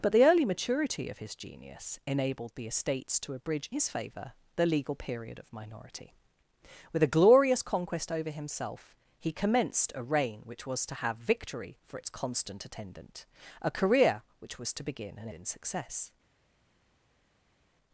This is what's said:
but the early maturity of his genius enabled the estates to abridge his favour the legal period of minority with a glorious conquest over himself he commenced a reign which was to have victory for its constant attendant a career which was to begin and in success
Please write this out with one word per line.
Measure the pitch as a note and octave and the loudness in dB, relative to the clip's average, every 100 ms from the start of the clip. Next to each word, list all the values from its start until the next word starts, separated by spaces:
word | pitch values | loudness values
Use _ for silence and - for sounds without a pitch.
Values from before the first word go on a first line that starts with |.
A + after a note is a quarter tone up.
but | D4+ | 6
the | A3 | 8
early | C#4 F4 | 8 8
maturity | A#3+ F3+ - C4 D4+ - B2 | 4 0 -2 -2 -2 -4 -6
of | A2 | -8
his | G#2+ | -12
genius | - G#2 C#2 C2+ - - - - | -12 -14 -14 -18 -14 -12 -10 -4
enabled | C#3 C3+ C3 A#3 | 0 0 -4 -8
the | - C#3 | -10 -6
estates | - - C3+ - - | -4 -2 -4 -2 -4
to | - | -4
abridge | C3 - D#3 - | -8 -4 -4 -4
his | C#4 - | -6 -4
favour | A#2+ A2 - A#2+ - _ - | -4 -8 -10 -12 -14 _ 0
the | E3+ | 2
legal | D#3 C3+ C#3+ | 2 0 -6
period | - A#2 A2+ A#2 | -6 -8 -8 -14
of | - | -14
minority | A2 G#2+ A2 - - - _ _ _ _ _ - - - | -14 -12 -14 -16 -16 -18 _ _ _ _ _ -20 -20 -6
with | D#3+ | 2
a | D3+ | 4
glorious | D#3 G3 B3+ C4+ B3+ | 8 10 10 8 2
conquest | - F#3 F3+ E3 - | 0 -2 -2 -6 -4
over | E3 D#3+ | -4 -4
himself | D3+ D3 - A#2 A#2 - _ _ _ | -6 -8 -6 -6 -8 -16 _ _ _
he | E3 | -6
commenced | - G#3 B3 F3 - - | 0 2 4 2 -2 -4
a | - | -6
reign | A#2+ D3+ B2+ G#2+ | 0 2 2 -4
which | A#2 A#2 C3+ | -12 -10 -6
was | C3 - | -4 -4
to | |
have | C#3 A#2 A2+ | -4 -4 -4
victory | A#2 A#3+ - B2+ F#2+ - _ | 0 0 0 -8 -10 -14 _
for | - | -12
its | - | -10
constant | - B2+ B2 - G2+ | -6 -4 -4 -8 -12
attendant | - - G2 - - - - _ - - | -12 -12 -12 -14 -16 -20 -20 _ -20 -6
a | D#3 | -6
career | - F#3+ C4 G3 G#2+ _ _ | 0 2 6 6 4 _ _
which | - - | -14 -10
was | A#2+ | -8
to | - | -6
begin | C#3+ B2+ G#2 F#2 | -8 -8 -10 -10
and | A2 | -12
in | D#2+ | -10
success | F2+ - - F3+ - - - _ _ _ _ _ _ _ _ _ _ _ _ _ _ _ _ _ _ | -12 -10 -8 -8 -8 -10 -12 _ _ _ _ _ _ _ _ _ _ _ _ _ _ _ _ _ _